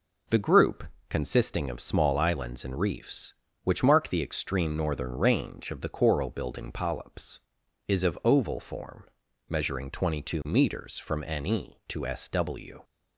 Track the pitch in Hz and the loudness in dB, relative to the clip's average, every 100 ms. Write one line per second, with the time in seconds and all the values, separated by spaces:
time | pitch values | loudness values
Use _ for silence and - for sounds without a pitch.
0 | _ _ _ 113 104 185 67 - - - | _ _ _ 0 6 6 6 2 -12 -14
1 | _ 80 73 123 - 87 69 62 - 90 | _ 0 4 4 4 0 -2 -2 0 4
2 | 73 69 82 78 62 60 64 65 101 71 | 4 4 2 0 -4 -4 -4 -2 -2 -2
3 | - - - - _ _ - 90 127 151 | -4 0 0 -2 _ _ 0 4 4 4
4 | - 87 71 - - 95 82 76 78 69 | 2 -2 0 -2 0 0 2 0 0 -2
5 | 64 64 110 101 53 50 - 71 - - | -4 0 2 0 -4 -10 -10 -6 -8 2
6 | 120 80 65 69 64 60 57 - 87 80 | 4 4 0 -4 -6 -6 -10 -4 -4 -4
7 | - - - - _ _ _ _ - 98 | -8 -10 -8 -8 _ _ _ _ -2 2
8 | 90 - 117 143 92 62 - 57 - - | 2 2 2 4 2 -6 -6 -10 -10 -14
9 | - _ _ _ _ 78 76 67 67 - | -20 _ _ _ _ -2 -2 -4 -6 -2
10 | 87 78 - 80 73 101 135 - - - | 0 0 -2 -4 0 2 2 -2 -8 -12
11 | - 76 73 76 76 107 - - - 80 | -4 -4 -2 -4 -2 -2 -4 -16 -8 -6
12 | 65 65 - 90 82 62 - - - _ | -4 -4 -2 -2 -2 -4 -10 -16 -20 _
13 | _ | _